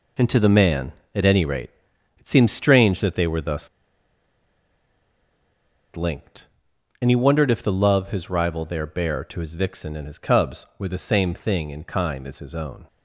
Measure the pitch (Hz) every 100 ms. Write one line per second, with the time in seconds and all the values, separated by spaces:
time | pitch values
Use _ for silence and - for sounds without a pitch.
0 | _ - 123 123 104 104 92 69 65 -
1 | _ 104 95 98 73 67 60 _ _ _
2 | _ _ - 139 117 - - 131 107 90
3 | 98 87 85 80 78 73 - _ _ _
4 | _ _ _ _ _ _ _ _ _ _
5 | _ _ _ _ _ _ _ _ _ 85
6 | 85 69 _ - _ _ _ _ _ _
7 | 123 120 131 147 139 110 - 95 101 98
8 | 92 98 - 90 85 80 80 82 78 -
9 | 82 69 71 92 80 80 95 - 80 76
10 | 73 76 - 120 78 - - _ 95 92
11 | - 104 90 87 - 92 76 73 78 98
12 | 85 69 67 - 69 82 76 55 78 _